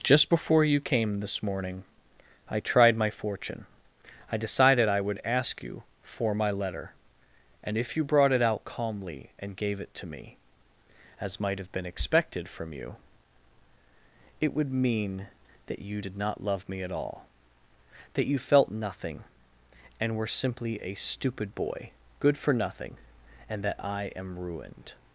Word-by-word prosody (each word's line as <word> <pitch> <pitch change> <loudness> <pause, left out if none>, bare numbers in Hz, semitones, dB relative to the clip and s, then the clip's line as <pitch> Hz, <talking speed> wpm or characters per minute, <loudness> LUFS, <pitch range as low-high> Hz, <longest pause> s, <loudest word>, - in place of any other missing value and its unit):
Just 150 +5 +8
before 160 -2 +5
you 145 -1 +4
came 115 -8 +1
this 105 +1 -1
morning, 95 -2 -4 0.7
I - - -1
tried 120 -2 +7
my 110 -1 +2
fortune. 105 -1 -6 0.7
I 110 - 0
decided 120 +2 +6
I 100 -1 +3
would 100 +1 -3
ask 120 +1 0
you - - -10 0.2
for 110 -2 -2
my 105 0 +1
letter, 95 -4 -5 0.7
and 105 +1 -2
if 120 +6 -2
you 155 - +2
brought 140 -1 +6
it 125 -2 +4
out 115 -3 +2
calmly 100 - -6
and 100 -1 -9
gave 100 -1 -2
it - - -11
to - - -5
me - - -13 0.8
(as 100 +1 -5
might 100 -1 -1
have 95 0 -11
been 95 -1 -4
expected 90 - +1
from 80 -1 -9
you) 70 -4 -10 1.4
it 155 -2 0
would 150 -3 0
mean 105 -7 0 0.4
that - - -7
you 105 +1 -6
did 100 -1 -8
not 105 +1 -3
love 100 -2 -2
me 95 0 -6
at 90 0 -6
all, - - -7 0.9
that - - +2
you 140 0 +1
felt 140 +2 +6
nothing, 105 -3 -6 0.8
and 115 0 -1
were 110 0 -2
simply 120 -3 0
a 95 - -6
stupid 105 -1 -2
boy, - - -5 0.3
good 145 0 +5
for 145 - +2
nothing, 120 -5 -3 0.5
and 105 -2 -5
that 100 - -1
I 100 0 -4
am 95 -1 -9
ruined. 90 -2 -10
105 Hz, 160 wpm, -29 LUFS, 100-120 Hz, 1.4 s, Just